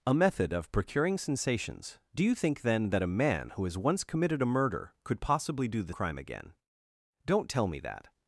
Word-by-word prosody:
"A 130 - +5
method 155 - +4
of 85 -1 -4
procuring 145 - +1
sensations? 130 - -3 0.2
Do 170 - +2
you 235 +5 +5
think, 165 - 0
then, 110 -3 +2
that 95 -1 +2
a - - 0
man 90 - +1
who 95 - -3
has 90 0 -4
once 155 - +2
committed 160 -3 0
a 130 - +4
murder 130 +1 0
could - - -3
possibly 145 -2 0
do 110 -1 -2
the 85 -1 -9
crime 85 -4 -3
again? 70 - -12 0.7
Don't - - +2
tell - - +1
me - - -5
that." - - -10
130 Hz, 205 wpm, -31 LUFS, 95-150 Hz, 0.7 s, A